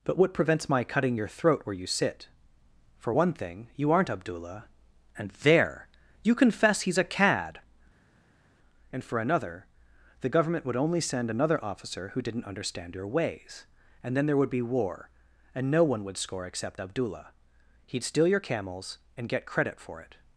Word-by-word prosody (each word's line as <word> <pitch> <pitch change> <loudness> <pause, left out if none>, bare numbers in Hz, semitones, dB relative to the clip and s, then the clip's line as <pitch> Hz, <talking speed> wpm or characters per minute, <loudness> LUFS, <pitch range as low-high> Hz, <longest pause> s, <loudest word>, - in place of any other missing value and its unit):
'But - - -2
what 185 0 +5
prevents 160 -2 +1
my 130 -3 +3
cutting 130 +1 0
your 105 -3 -3
throat 165 -5 +2
where 105 - -5
you 90 0 -10
sit? - - -2 0.7
'For - - -4
one 170 +3 +4
thing, 105 - -11
you 145 +2 +2
aren't 175 +2 +4
Abdullah, 90 -2 -9 0.5
and' - - -8
'There! - - +5 0.3
You 230 +3 +5
confess 220 -4 +5
he's 185 -3 -1
a 185 - +6
cad!' 195 +1 +2 1.3
'And - - -7
for - - -3
another, - - -2 0.6
the 130 - -1
Government 165 -1 +2
would 125 -2 -3
only 160 +6 +1
send 125 -5 -2
another 150 +6 +1
officer 95 -2 -8
who 130 - -4
didn't 120 -1 -6
understand 95 -3 -8
your 95 +1 -8
ways, - - -4 0.4
and 125 +2 -4
then 140 - +3
there 145 -2 +2
would 135 -2 +3
be 125 -1 -1
war, 120 +1 -3 0.4
and 130 +1 -2
no 165 +3 +6
one 125 -9 0
would 95 -1 -10
score 95 -1 -5
except 90 - -8
Abdullah. 100 - -6 0.5
He'd 120 - -6
steal 160 +3 +3
your 200 +1 +3
camels 95 - -7 0.2
and - - -8
get - - -3
credit - - -1
for - - -14
it.' - - -22
130 Hz, 175 wpm, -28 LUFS, 100-165 Hz, 1.3 s, a